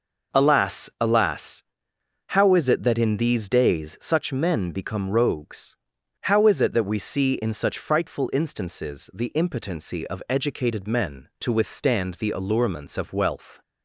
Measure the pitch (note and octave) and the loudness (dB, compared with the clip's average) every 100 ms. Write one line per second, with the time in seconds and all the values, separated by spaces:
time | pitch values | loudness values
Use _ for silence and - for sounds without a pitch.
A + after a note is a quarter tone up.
0 | _ _ _ C3+ C#3+ C#3 G2 - - _ | _ _ _ 2 6 4 4 0 -2 _
1 | A2+ A2+ F2+ D#2 - - _ _ _ _ | 2 4 2 0 -4 -4 _ _ _ _
2 | _ _ _ F#3 G3+ F3+ B2+ - A#2 A2+ | _ _ _ 2 4 4 4 2 2 2
3 | A2+ G#2+ A#2 A#2+ G2+ B2 B2 E2 D2+ - | 2 2 2 0 2 4 4 2 -4 -6
4 | - D#3+ - C3 E3 C#3+ F2+ E2 - A2 | -2 -2 -2 -2 0 0 -2 -4 -6 -4
5 | F#2+ A2 A#2+ D#2+ D2+ - - - _ _ | 0 2 2 0 -8 -10 -10 -14 _ _
6 | _ _ - G#3 G#3+ D#3 A#2 A#2+ G2 G#2+ | _ _ 0 4 4 4 2 2 0 0
7 | - D3 C3+ C3 A2 G#2+ A2 - - D#3 | 0 0 0 0 -2 0 -2 -4 -2 -2
8 | E3 - C3 C#3 D#3 - F2+ - D2+ C#2+ | -2 -4 -2 -2 -2 -4 -4 -4 -6 -6
9 | - F#2 A#2+ - F3 C3+ - E2 - F2 | -8 -6 -4 -2 -2 -4 -6 -4 -4 -4
10 | - F#2 - C3+ D3 - B2 A2 G2 A#2+ | -6 -8 -4 -2 -2 -2 -2 -2 -2 -2
11 | E2+ C#2 C2 _ - A2+ G#2+ - C3+ A2+ | -2 -6 -18 _ 0 0 0 0 0 0
12 | F#2 F#2 G#2+ F#2+ F#2+ A2 A#2+ D#2 C#2+ - | -2 -2 -4 -2 0 0 0 -2 -6 -6
13 | F2+ G2 F#2 C#2+ - - _ _ | -4 0 0 -2 -12 -20 _ _